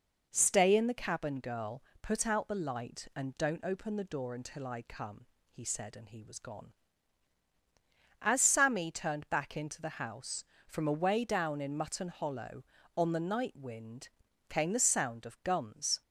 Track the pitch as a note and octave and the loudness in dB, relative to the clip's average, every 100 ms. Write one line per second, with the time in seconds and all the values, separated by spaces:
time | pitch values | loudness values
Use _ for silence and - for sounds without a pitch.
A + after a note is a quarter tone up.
0 | _ _ _ - - G3+ F#3 G#3 A#3 B3 | _ _ _ 2 6 8 8 8 4 -2
1 | - E3+ D3+ C3+ B2 A#2 G#2+ B2 _ _ | -2 -2 -2 -4 -4 -4 -4 -8 _ _
2 | - A3 A#3 G#3+ - G3+ D3 A#2+ A#2+ - | -4 0 2 0 0 -2 -2 -4 -6 -12
3 | - - C3+ - D#3 E3 F3+ F#3+ A3 G#3 | -12 -8 -8 -2 -2 0 -4 -4 -4 -6
4 | F#3 D3 B2 B2 B2 - C3 A#2+ - - | -4 -4 -4 -6 -8 -8 -6 -6 -8 -8
5 | A2 G2+ B2 _ _ - A#2 - G#2+ A2+ | -8 -10 -20 _ _ -10 -6 -6 -8 -12
6 | G#2+ A2+ A2 A#2 - G#2 A#2 _ _ _ | -16 -16 -14 -14 -12 -12 -14 _ _ _
7 | _ _ _ _ _ _ _ _ _ _ | _ _ _ _ _ _ _ _ _ _
8 | _ _ G#3 C4 - D4+ C#4 G#3+ E3 - | _ _ 2 6 6 8 6 4 -2 -4
9 | E3+ D3+ - D#3+ C3+ D#3 D3+ - D#3 - | -2 -2 0 -2 0 -6 -6 -6 -8 -6
10 | B2 A2+ - - - _ - - D3+ D3+ | -8 -8 -8 -10 -10 _ -10 -2 0 4
11 | F#3 A3 A#3+ G3+ E3 D3 C#3 D3 D3+ - | 4 4 2 0 0 -2 -2 -2 -4 -4
12 | F3+ - D#3 B2+ A2+ B2+ - _ - - | -6 -4 -4 -4 -8 -12 -16 _ -8 0
13 | E3+ E3 E3+ A3 B3+ - C3 A2+ A2+ A#2+ | 2 2 0 0 -2 -6 -10 -10 -10 -14
14 | - _ _ _ _ D#3+ D#3+ A#3 - - | -16 _ _ _ _ 0 2 4 4 4
15 | C3+ A#2 A2+ - - F3+ A2 B2 - - | 0 -4 -12 -6 0 0 0 -6 -2 -2
16 | _ | _